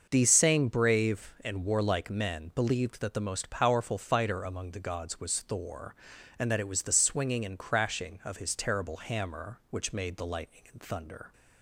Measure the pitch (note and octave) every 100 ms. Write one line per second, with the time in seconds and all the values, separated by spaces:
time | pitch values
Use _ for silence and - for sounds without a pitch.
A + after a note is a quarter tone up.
0 | _ C3 B2 - D#3+ D#3 C3 A#2+ A#2 A2
1 | A2 G#2 - - A#2 G2 F#2 G#2+ G#2 F2+
2 | - G2+ G#2 D#2+ E2 - A#2+ B2 B2 -
3 | G#2 A2+ G#2 F#2 - - B2 A#2+ - G2+
4 | - A#2 A2+ F#2 F#2+ F#2 F#2 F#2+ F#2 F2
5 | E2+ - F2 - - G2 F2 D2+ - -
6 | - - - - A#2+ A2 G2+ F#2+ - -
7 | - D3 C3+ A#2+ G2+ F#2 - A2 A2 -
8 | E2+ F2 - G2 F#2 - - G2+ E2+ D#2+
9 | - A2+ F#2+ D#2 F2+ A#2 _ A2 - G#2
10 | F2+ F2+ F2 E2+ E2 - - A#2+ - F#2+
11 | D#2+ F2 - _ _ _